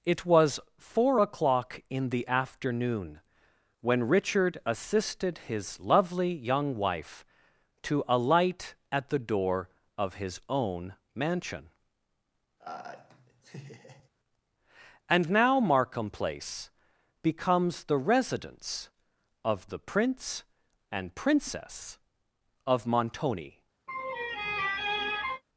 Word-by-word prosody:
It 175 +1 0
was 160 -6 +6 0.2
four 240 - +3
o'clock 135 -11 +2
in 130 -1 -3
the 125 -1 -1
afternoon 120 - -2 0.6
when 120 0 +2
Richard 185 - +3
assisted 180 - -1
his 105 -5 -6
lovely 180 -1 +3
young 135 -2 -1
wife 90 -7 -3 0.6
to 145 -2 0
alight 165 +9 +3 0.2
at 140 -1 -1
the 145 - +1
door 95 -6 -1 0.3
of 100 -2 -3
his 95 -1 -7
own 95 -9 -3 0.2
mansion; 170 +5 -4 3.4
and 175 +1 +4
now 245 +6 +6
Markham 125 - +2
Place 70 - -6 0.5
becomes 175 +2 +1
the 150 -3 +2
residence 235 - -1 0.6
of - - -2
the - - -8
Prince 250 +6 -1 0.5
and - - -6
Princess 290 0 -1 0.7
of 125 -3 +2
Montoni. 120 0 -2
140 Hz, 85 wpm, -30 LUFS, 115-180 Hz, 3.4 s, was